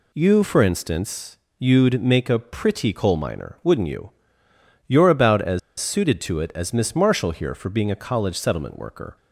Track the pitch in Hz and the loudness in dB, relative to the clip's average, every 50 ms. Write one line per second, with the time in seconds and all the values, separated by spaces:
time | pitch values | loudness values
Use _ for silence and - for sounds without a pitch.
0 | _ _ _ 147 160 196 208 214 202 - - 160 110 92 85 - - - 82 82 | _ _ _ 0 4 4 4 4 2 4 4 4 4 4 2 -2 -4 -4 -4 -4
1 | 98 - - - - - - _ _ _ _ _ 127 127 127 131 127 127 123 123 | -4 -6 -8 -14 -14 -18 -20 _ _ _ _ _ 0 4 4 6 4 4 2 0
2 | 120 127 127 127 123 - 120 113 - _ - - - 220 208 - - 113 92 - | 0 2 2 2 2 0 -2 -2 -2 _ -16 -2 -2 -2 -2 0 -2 -4 -2 0
3 | - 101 90 78 71 62 52 50 50 - - _ _ 170 175 123 92 76 65 50 | 0 0 2 0 -2 -6 -8 -10 -12 -16 -16 _ _ 0 0 2 0 -4 -6 -10
4 | - 98 _ _ _ _ _ _ _ _ _ _ _ _ _ _ _ _ 123 147 | -12 -16 _ _ _ _ _ _ _ _ _ _ _ _ _ _ _ _ 4 4
5 | 180 185 160 135 127 113 107 101 - 87 92 90 _ _ _ - - - - 202 | 6 4 4 4 4 4 4 2 0 -2 -4 -4 _ _ _ -10 -10 -4 -2 -2
6 | 202 160 120 80 - - 90 76 80 82 - - 87 - - 117 110 - - 160 | 0 0 -2 -2 -4 -4 -4 -4 -4 -6 -6 -8 -8 -2 -2 -2 -2 -2 0 0
7 | 190 220 202 - - 87 80 - 82 69 67 - - 98 98 117 104 104 98 - | 2 2 0 0 -2 -4 -4 -4 -6 -8 -8 -8 -10 -6 -4 -2 -2 -2 -4 -6
8 | - - 131 117 104 95 85 - - 120 95 82 71 58 - - - - _ - | -6 -6 -4 -2 -2 -4 -4 -4 -4 -4 -2 -2 -6 -8 -12 -12 -14 -14 _ -14
9 | - - - _ _ _ | -16 -16 -16 _ _ _